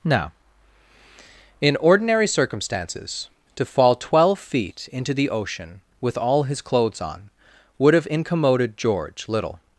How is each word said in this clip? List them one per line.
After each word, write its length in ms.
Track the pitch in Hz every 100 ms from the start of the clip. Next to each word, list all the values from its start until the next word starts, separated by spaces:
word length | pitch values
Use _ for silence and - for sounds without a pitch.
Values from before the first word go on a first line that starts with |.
Now, 280 | 165 123 76 _ _ _ _ _ _ _ - - - - _ _
in 160 | 147 143
ordinary 500 | 160 196 226 220 208
circumstances, 1000 | - 131 110 - 98 85 - - - - _ _
to 100 | -
fall 300 | - - 123
twelve 440 | 123 - 160 175 196
feet 500 | - 135 90 - -
into 220 | 127 127
the 160 | 135 139
ocean 520 | 110 98 - 82 95 _ _
with 160 | 123 117
all 280 | 120 139
his 180 | 135 143
clothes 400 | - 123 113 -
on 280 | 82 82 104 _ _ _ _ _
would 160 | 139
have 140 | 165 156
incommoded 680 | 156 160 170 143 127 120 107
George 480 | 120 95 76 - -
little. 320 | 110 85 85 _